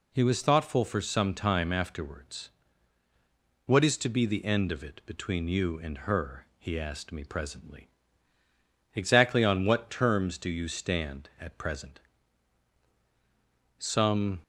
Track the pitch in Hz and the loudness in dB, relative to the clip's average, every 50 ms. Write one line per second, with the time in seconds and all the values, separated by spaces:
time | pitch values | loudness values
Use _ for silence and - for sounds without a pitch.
0 | _ _ _ 135 123 123 123 - - - 143 156 151 - - 131 110 - - 104 | _ _ _ 2 2 2 2 2 2 4 4 4 2 2 0 0 0 0 -2 -4
1 | - - - 113 101 98 90 - - 107 95 90 85 85 90 92 90 - - - | -4 0 0 0 0 0 -2 0 0 2 2 2 2 0 0 -2 -2 -4 -6 -10
2 | 78 71 69 69 69 _ - - - - _ _ _ _ _ _ _ _ _ _ | -10 -8 -10 -16 -18 _ -16 -16 -16 -16 _ _ _ _ _ _ _ _ _ _
3 | _ _ _ _ _ _ _ _ _ _ _ _ _ - 123 143 151 151 135 - | _ _ _ _ _ _ _ _ _ _ _ _ _ 4 6 6 6 4 2 0
4 | - 127 110 123 120 104 104 98 - 104 104 101 98 87 78 71 76 71 - - | -4 -2 0 0 0 2 0 -2 0 0 2 2 2 0 -4 -6 -8 -14 -16 -16
5 | _ - 82 - - - 95 87 82 85 90 98 95 87 82 80 82 80 73 69 | _ -14 -12 -10 -6 -4 -2 -2 -2 0 0 0 0 -2 -4 -6 -8 -10 -10 -8
6 | - - 107 92 73 67 65 - - _ _ _ - 92 85 80 78 76 73 - | -4 -2 -2 -2 -2 -4 -12 -18 -20 _ _ _ -8 -6 -6 -4 -6 -6 -8 -10
7 | - - 80 76 69 - - 87 76 73 - 78 - 76 73 - - _ _ _ | -12 -12 -10 -12 -12 -8 -8 -8 -6 -8 -12 -16 -18 -18 -20 -20 -20 _ _ _
8 | _ _ _ _ _ _ _ _ _ _ _ _ _ _ _ _ _ _ _ 110 | _ _ _ _ _ _ _ _ _ _ _ _ _ _ _ _ _ _ _ -6
9 | 92 - 123 123 123 - - 123 113 104 98 92 95 101 113 117 - - - - | 2 6 6 6 6 6 4 4 4 4 4 4 4 4 2 2 0 -10 -4 0
10 | 127 120 107 101 95 90 85 - - 92 85 85 85 80 - - - - 90 85 | 2 2 2 2 0 -2 -4 -6 -6 -6 -4 -4 -4 -6 -8 -6 -4 -2 -2 -2
11 | 78 73 69 69 69 - _ - - 87 _ _ - 85 76 69 - 69 65 - | -4 -6 -10 -14 -16 -20 _ -16 -16 -16 _ _ -6 -6 -6 -6 -10 -18 -20 -20
12 | _ _ _ _ _ _ _ _ _ _ _ _ _ _ _ _ _ _ _ _ | _ _ _ _ _ _ _ _ _ _ _ _ _ _ _ _ _ _ _ _
13 | _ _ _ _ _ _ _ _ _ _ _ _ _ _ _ _ - - - 117 | _ _ _ _ _ _ _ _ _ _ _ _ _ _ _ _ -10 -2 2 2
14 | 110 107 104 104 101 101 95 87 - | 2 4 2 0 0 -2 -4 -6 -10